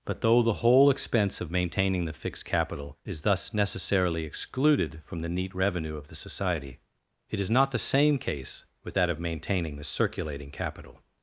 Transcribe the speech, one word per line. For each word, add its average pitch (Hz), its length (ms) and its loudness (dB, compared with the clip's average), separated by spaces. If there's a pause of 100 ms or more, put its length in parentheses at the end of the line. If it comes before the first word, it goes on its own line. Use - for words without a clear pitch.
But 95 180 -4
though 117 200 6
the 110 200 2
whole 131 280 8
expense 110 520 0
of 80 100 -4
maintaining 90 540 0
the 80 80 -4
fixed - 320 -6
capital 76 600 -2
is 82 160 -4
thus 98 320 0
necessarily 92 720 0
excluded 87 800 0
from 87 140 -6
the 82 100 -4
neat 92 240 -2
revenue 87 420 0
of 73 120 -8
the 80 80 -16
society, 80 640 -4 (500)
it 101 100 -2
is 95 120 0
not 131 200 2
the 110 80 -2
same 147 380 2
case - 480 -6 (180)
with 87 120 -8
that 90 160 2
of 82 100 -2
maintaining 82 580 -2
the 73 60 -8
circulating 76 680 -4
capital. 76 500 -8 (220)